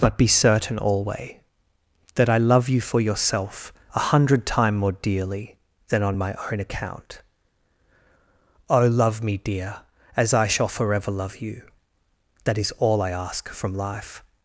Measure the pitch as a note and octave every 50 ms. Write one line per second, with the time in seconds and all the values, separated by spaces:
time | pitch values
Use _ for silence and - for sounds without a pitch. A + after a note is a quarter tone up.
0 | - A2+ - - C3 A2 - - - A#2+ G#2+ A2 - - A#2 G#2+ G#2 G#2 G2+ G2
1 | G2+ G2+ - - B2 - - - _ _ _ _ _ _ _ _ _ _ _ _
2 | _ - _ - A#2+ A2+ A2+ A2+ A#2 A#2 B2 B2+ B2 C3 C3 B2 - - - A#2+
3 | A2 G#2+ G2+ - - - - G2+ F#2+ G2+ - - - - - _ _ _ - -
4 | - - - D3 D3 C3 C#3 B2 - - - - A#2 G#2+ G#2 G2+ G2+ G2 F#2 -
5 | - G#2+ G2 F#2+ F#2 F#2 G2 G2+ A2 - _ _ _ _ _ _ _ - A#2+ G#2+
6 | G2+ G2 G2 G2 F#2+ G2 G2 - - - A#2 G2+ F#2+ - - - G#2+ F#2 F2 D#2+
7 | - _ - - _ _ _ _ _ _ _ _ _ _ _ _ _ _ _ _
8 | _ _ _ _ _ _ _ _ _ _ _ _ _ _ - B2+ A#2+ A#2+ A#2 A#2+
9 | A#2 A2+ A2 G#2+ A2+ G#2+ G2+ G2 _ A2+ G2+ F#2 F#2 F#2+ F#2+ - - _ _ _
10 | _ _ - - A#2 A2 - A2+ A2 G2+ - - A#2+ G#2 - - A#2+ G#2 G#2 G2+
11 | - - G2 G2 F#2+ G2 - - A#2+ A2 G#2 A#2 - - _ _ _ _ _ _
12 | _ _ _ _ _ _ _ _ _ A#2+ G#2+ A2 G#2 - - - C3 A2 A2 G#2
13 | F#2+ F#2 F2 F2+ F#2 F2+ - - - - - - - G2 F#2+ G2 G2 G2+ G2+ G2
14 | - - - - - _ _ _